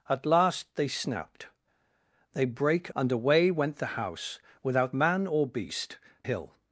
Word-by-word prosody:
At 135 +1 -1
last 170 +3 +3
they 145 - 0
snapped, 130 - -5 0.9
they 135 - +1
break; 145 +8 0
and 130 -2 0
away 150 +9 +5
went 150 -3 -1
the - - -4
house - - -6 0.2
without 130 0 +1
man 170 +7 +3
or 150 -4 +1
beast 125 - -6 0.2
hill. - - -5
145 Hz, 145 wpm, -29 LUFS, 130-165 Hz, 0.9 s, away